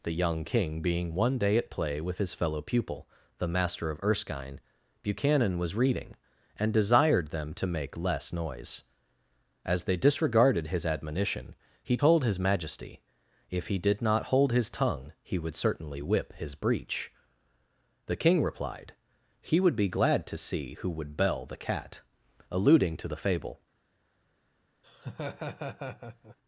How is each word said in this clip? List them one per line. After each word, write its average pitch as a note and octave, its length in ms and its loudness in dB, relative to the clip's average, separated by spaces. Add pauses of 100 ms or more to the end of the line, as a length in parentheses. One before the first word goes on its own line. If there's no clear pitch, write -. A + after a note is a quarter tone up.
The E2+ 100 -2
young E2 300 0
king D#2+ 380 0
being E2+ 320 0
one A#2 240 2
day G#2 200 2
at A#2 120 -2
play D2+ 320 -4
with F2 160 -4
his F#2+ 160 -2
fellow D#2 280 -2
pupil, D2+ 460 -2 (300)
the F2+ 100 -2
master F2 440 -2
of D2+ 120 -6
Erskine, C#2 560 -2 (440)
Buchanan A2 540 2
was F2 180 -2
reading, B2 400 0 (420)
and A2 160 0
desired A2 560 4
them D#2 260 -4
to - 120 -2
make D#2+ 300 -2
less E2 360 -2
noise. D2+ 500 -4 (800)
As F2+ 200 0
they F#2 140 2
disregarded A#2 680 4
his E2 180 0
admonition, D#2 720 -2 (280)
he B2 140 2
told D3 300 4
his G2 140 0
majesty, F#2+ 640 -2 (480)
if F2+ 180 -4
he G2 100 0
did G2+ 220 2
not A2 260 0
hold C3 260 4
his A#2+ 180 2
tongue, D2 420 -2 (100)
he - 160 -4
would D#2+ 180 -4
certainly C#2+ 460 -4
whip F#2+ 320 -2
his D2 200 -8
breech. - 560 -4 (960)
The C#3+ 100 -2
king E3+ 260 4
replied, C2 500 -6 (480)
he - 200 0
would D#3+ 160 4
be G2+ 120 2
glad A2 380 2
to - 100 -6
see C#2+ 440 -4
who F#2 100 -2
would D2+ 260 -6
bell D2+ 300 0
the - 100 -10
cat, - 460 -8 (480)
alluding G2 480 4
to E2+ 100 -8
the - 80 -4
fable. D#2 440 -2 (3000)